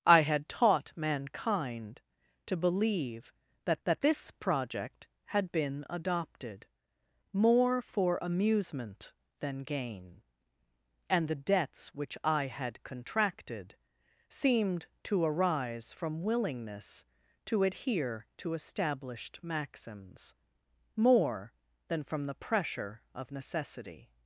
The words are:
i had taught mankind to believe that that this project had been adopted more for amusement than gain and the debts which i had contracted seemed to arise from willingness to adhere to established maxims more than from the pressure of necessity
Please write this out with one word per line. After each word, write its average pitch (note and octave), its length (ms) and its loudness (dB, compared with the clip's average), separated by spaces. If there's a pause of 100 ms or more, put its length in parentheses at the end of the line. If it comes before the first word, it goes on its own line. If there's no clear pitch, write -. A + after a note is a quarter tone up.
i E3+ 160 10
had D3+ 280 0
taught F#3 460 4
mankind C#3 1040 -4 (460)
to F#3 100 0
believe F3 760 0 (340)
that - 200 0
that - 180 2
this - 300 2
project C3 760 -4 (180)
had G3 260 -2
been C#3+ 360 -2
adopted E3 800 -4 (680)
more B3 480 4
for F3+ 400 0
amusement F3 920 -2 (240)
than C3+ 260 -6
gain G#2 580 -6 (840)
and E3+ 220 4
the D3 100 -2
debts - 540 0
which C#3+ 280 -6
i D3 260 2
had A#2+ 360 -6
contracted B2 920 -4 (520)
seemed G#3+ 600 2 (160)
to F3+ 200 2
arise D3+ 680 0
from D#3+ 280 -4
willingness C3+ 840 -4 (400)
to G3+ 180 2
adhere D#3 720 -2
to D#3+ 160 -4
established C#3+ 920 -4
maxims A2+ 920 -8 (600)
more E3 580 4 (360)
than D#3 140 -2
from C#3+ 220 -4
the C#3 100 -6
pressure A#2 680 -4 (100)
of C3 180 -8
necessity B2+ 800 -8 (160)